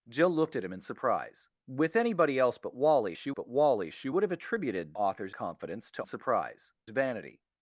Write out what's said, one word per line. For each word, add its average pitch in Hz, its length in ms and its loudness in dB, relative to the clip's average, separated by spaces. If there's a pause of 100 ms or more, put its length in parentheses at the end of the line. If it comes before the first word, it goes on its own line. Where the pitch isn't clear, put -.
Jill 147 200 4
looked 156 260 0
at 113 80 -2
him 92 100 -6
in 92 80 -10
surprise. 98 680 -2 (180)
With 143 280 0
anybody 175 440 2
else 123 180 4
but - 180 -10
Wally 127 400 4
she 139 180 -6
but 117 180 -8
Wally 123 420 4
she - 180 -8
would 175 140 2
have 190 80 0
attributed 110 640 -4
author's 98 400 -2
confidence 87 640 -8
to 110 120 -6
surprise 95 680 -2 (180)
vanity. 113 520 -4 (200)